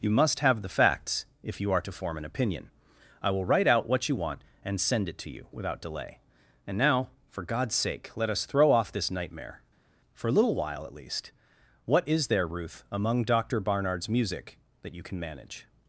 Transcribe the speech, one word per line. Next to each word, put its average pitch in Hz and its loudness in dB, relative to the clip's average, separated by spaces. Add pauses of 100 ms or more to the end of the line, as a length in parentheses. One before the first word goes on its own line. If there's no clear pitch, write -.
You 107 0
must 135 2
have 123 2
the 98 -10
facts - 2 (160)
if - -6
you 101 2
are 92 4
to 98 -8
form 85 -4
an 76 -6
opinion. 90 -4 (500)
I 101 2
will 95 2
write 165 4
out 120 4
what - 2
you 143 2
want 80 -2 (240)
and 101 -2
send 104 2
it 80 -12
to - -10
you - -12
without 92 -6
delay. 76 -8 (460)
And 98 -4
now, 131 2 (180)
for - -8
God's 117 -2
sake, - -2
let 110 0
us - -2
throw 147 6
off 117 2
this - -2
nightmare, 82 -8 (520)
for - -4
a 117 2
little 208 4
while, 76 -4
at - -14
least! - -10 (540)
What 147 4
is 156 2
there, 95 4
Ruth, 85 -8
among 113 0
Doctor 113 0
Barnard's 95 -2
music 104 -2 (220)
that 82 -12
you 85 -10
can 92 -8
manage?" 80 -10 (220)